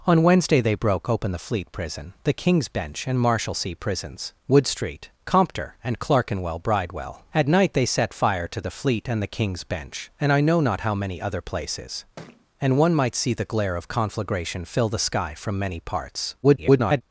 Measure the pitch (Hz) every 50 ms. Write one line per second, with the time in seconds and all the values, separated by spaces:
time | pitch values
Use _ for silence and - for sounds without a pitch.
0 | - - 170 160 160 175 180 190 - - 160 131 110 110 107 - - 107 95 90
1 | - - 117 104 - 98 90 85 - - 127 101 87 _ - - 87 80 - -
2 | 73 90 - _ _ 147 139 - - 180 180 165 127 - _ 107 87 76 73 -
3 | - 131 127 127 120 120 117 107 - - 90 - - 95 82 _ - 107 95 -
4 | - 76 64 - - - _ _ _ - 131 143 135 - - - 117 85 - -
5 | - - _ _ _ - - 185 185 - _ - - - - _ - 127 117 -
6 | - - 156 127 120 - 104 95 90 85 80 87 - 117 107 101 90 85 92 80
7 | 65 64 - - _ _ - 160 143 131 165 190 196 165 - 143 127 - - -
8 | 120 - - - 135 110 98 90 85 85 - - 87 92 - - - 139 123 104
9 | _ 127 117 107 101 - - - 113 98 90 90 - _ - 82 69 62 - -
10 | - - _ _ 147 143 143 143 147 156 170 170 151 123 98 - - 113 107 101
11 | 101 95 90 80 101 104 90 90 - - - 85 - - - - - - - -
12 | - _ _ - - - - _ _ _ _ _ 139 135 131 135 156 175 170 151
13 | 131 120 - - - 131 113 - 107 - 117 110 104 95 90 87 - _ - 123
14 | 110 98 - - 101 - 104 90 85 - - 92 85 - - 131 117 107 104 101
15 | - - - 107 90 78 76 - - 113 101 98 98 95 87 82 _ - - 85
16 | 67 - _ - - - - _ - 139 143 - - 131 139 135 165 190 156 123
17 | _ _